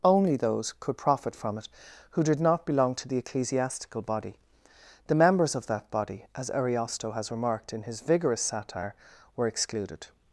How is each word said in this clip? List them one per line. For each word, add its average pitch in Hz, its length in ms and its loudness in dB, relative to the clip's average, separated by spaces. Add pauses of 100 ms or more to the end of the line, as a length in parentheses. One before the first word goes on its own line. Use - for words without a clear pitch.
Only 185 320 6
those 113 440 -2
could - 200 -6
profit 135 380 0
from 107 240 -6
it - 100 -14 (420)
who 170 120 0
did 151 160 2
not 165 260 2
belong 131 320 2
to - 120 -12
the 131 80 -2
ecclesiastical 127 840 -4
body; 104 380 -6 (680)
the 156 80 2
members 170 400 6
of 123 120 -4
that 107 240 -4
body, 104 440 -4
as 131 160 -8
Ariosto 120 640 -2
has 110 160 -6
remarked 117 420 -2
in 107 100 -8
his 113 180 -10
vigorous 160 400 2
satire, 101 540 -6 (400)
were 120 120 0
excluded. 101 600 -4 (260)